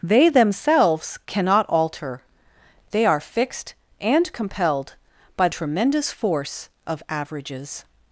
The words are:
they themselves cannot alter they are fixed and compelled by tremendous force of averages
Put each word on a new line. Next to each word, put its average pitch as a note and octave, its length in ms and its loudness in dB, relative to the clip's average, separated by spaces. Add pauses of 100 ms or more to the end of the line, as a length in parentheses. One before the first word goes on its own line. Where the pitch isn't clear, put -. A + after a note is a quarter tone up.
they A3+ 260 6
themselves A3+ 960 2
cannot G3 420 0
alter D#3+ 540 -2 (720)
they A3 140 0
are D#3 140 4
fixed - 540 -6 (260)
and D4+ 320 0
compelled E3+ 640 -2 (400)
by F3+ 140 2
tremendous G#3+ 640 -2
force D#3 560 -4 (180)
of D#3+ 220 -6
averages C#3+ 760 -10 (280)